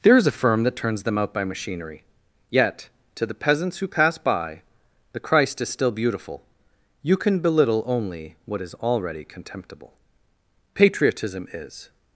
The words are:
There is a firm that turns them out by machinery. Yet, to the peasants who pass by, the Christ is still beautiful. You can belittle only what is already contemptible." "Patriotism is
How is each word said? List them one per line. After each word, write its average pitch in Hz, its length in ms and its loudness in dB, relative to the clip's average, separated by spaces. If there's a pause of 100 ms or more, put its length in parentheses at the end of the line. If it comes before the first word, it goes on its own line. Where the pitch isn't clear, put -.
There 240 140 10
is 226 80 4
a 147 60 4
firm 113 320 2
that 123 120 0
turns 107 280 -4
them 104 160 0
out 104 120 -2
by 101 120 -4
machinery. 87 600 -8 (460)
Yet, 117 400 0 (240)
to 113 140 -4
the 110 80 -10
peasants 156 420 -2
who 196 100 -6
pass 160 300 2
by, 82 460 -2 (480)
the - 80 -8
Christ - 420 0
is 120 80 -4
still 127 220 0
beautiful. 104 500 -4 (640)
You 175 140 2
can 196 200 0
belittle 156 480 2
only 92 500 -4 (100)
what 101 180 -6
is 85 100 -12
already 90 500 -2
contemptible." - 680 -16 (800)
"Patriotism 113 800 0
is - 380 -14 (240)